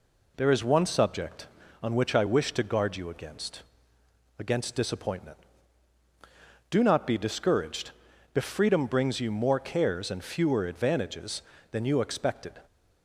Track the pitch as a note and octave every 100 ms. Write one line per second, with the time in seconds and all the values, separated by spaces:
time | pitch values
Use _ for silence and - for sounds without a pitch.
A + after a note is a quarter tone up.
0 | _ _ _ - C3+ B2+ A#2 D3+ F3+ -
1 | G#2 - D#2+ - - - - - A2+ A#2
2 | B2+ A#2+ G#2 B2+ C#3+ - G#2+ A2 G2+ F#2
3 | F2 E2 D#2 D#2 - - - _ _ _
4 | _ _ _ - A2+ A#2+ - - A#2 A2+
5 | - F2+ D#2 D2+ _ _ _ _ _ _
6 | _ _ - - - - _ G3 A#3+ D3+
7 | - A2 G#2+ - F#3 B2+ D#2 - - -
8 | - _ _ C#3+ - - G#3 F#3 B2+ C3
9 | C3 A#2+ A#2 G#2+ B2 C3+ - E3+ C#3+ F2
10 | G2+ F#2+ - - E3+ B2 F2+ E2+ B2 D#3
11 | F2+ E2 G2+ - - - _ A2+ A#2+ C#3+
12 | A2 - C3 - F2 - - _ _ _